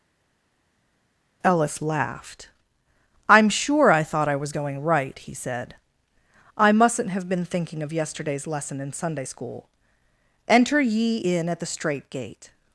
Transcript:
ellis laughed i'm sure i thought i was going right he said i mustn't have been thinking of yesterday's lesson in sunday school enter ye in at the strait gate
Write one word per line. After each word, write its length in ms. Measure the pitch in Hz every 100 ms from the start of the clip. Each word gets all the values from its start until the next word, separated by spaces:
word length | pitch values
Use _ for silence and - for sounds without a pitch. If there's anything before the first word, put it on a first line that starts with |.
| _ _ _ _ _ _ _ _ _ _ _ _ _ _
ellis 380 | 196 175 151 -
laughed 680 | 151 156 120 - - - - _ _ _ _ _ _ _ -
i'm 220 | 214 214
sure 420 | - - 294 254
i 120 | 156
thought 240 | 156 151 147
i 80 | 139
was 160 | 143
going 320 | 147 143 139
right 360 | 151 156 135 -
he 160 | -
said 420 | 131 131 123 117 - _ _ _ _ _ _ _ -
i 140 | 208
mustn't 400 | 214 233 - -
have 180 | 190 180
been 160 | 180 170
thinking 360 | 180 165 156
of 120 | 147
yesterday's 520 | 160 151 - 156 139 160
lesson 340 | 147 - 139
in 120 | 139
sunday 340 | - 170 147
school 440 | 131 - 120 117 _ _ _ _ _ _ _ _ -
enter 320 | 233 247 294
ye 380 | 254 214 226 226
in 300 | 180 175 170
at 120 | 170
the 80 | 175
strait 420 | - 165 139 -
gate 400 | 139 110 - - _ _